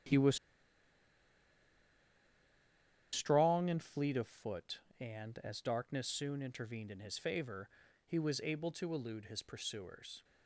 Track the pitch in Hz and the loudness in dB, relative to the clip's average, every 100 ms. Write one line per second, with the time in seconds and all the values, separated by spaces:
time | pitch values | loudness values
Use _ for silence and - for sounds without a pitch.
0 | - 139 139 - _ _ _ _ _ _ | 6 8 8 6 _ _ _ _ _ _
1 | _ _ _ _ _ _ _ _ _ _ | _ _ _ _ _ _ _ _ _ _
2 | _ _ _ _ _ _ _ _ _ _ | _ _ _ _ _ _ _ _ _ _
3 | _ - - 143 165 175 180 165 - 143 | _ -6 4 6 8 6 2 0 -2 0
4 | 143 127 110 - 113 90 - - - - | 2 2 -2 -6 -6 -6 -6 -12 -12 -12
5 | 120 110 110 117 - 107 - 117 - 135 | -10 -8 -8 -8 -8 -6 -2 -2 -2 -4
6 | 123 - 143 143 131 123 113 117 104 98 | -4 -4 -4 -4 -6 -6 -8 -6 -8 -8
7 | 104 - 175 180 127 98 98 - - _ | -8 -6 -2 -2 -4 -8 -12 -16 -20 _
8 | _ 165 151 139 151 156 170 160 175 160 | _ 0 2 0 -2 -2 -4 -4 -4 -2
9 | 117 110 107 110 - 113 - 110 90 - | -4 -8 -8 -10 -10 -8 -6 -6 -8 -12
10 | - - _ _ | -14 -16 _ _